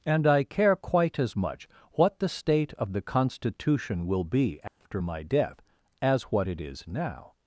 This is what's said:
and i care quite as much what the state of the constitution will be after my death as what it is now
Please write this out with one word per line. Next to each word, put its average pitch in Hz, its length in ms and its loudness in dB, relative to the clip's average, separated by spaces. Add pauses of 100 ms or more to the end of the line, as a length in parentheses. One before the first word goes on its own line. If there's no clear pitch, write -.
and 156 200 0
i 143 180 6
care 196 320 2
quite 170 440 0
as 123 160 0
much 85 320 -4 (260)
what 180 260 2
the 190 100 0
state 151 460 0
of 98 180 -4
the 98 80 0
constitution 123 1040 -2
will 95 160 2
be 98 400 0
after - 380 -8
my 82 240 -4
death 127 380 0 (400)
as 135 220 2
what 98 240 0
it 85 160 -4
is 71 240 -10
now 95 480 -8 (120)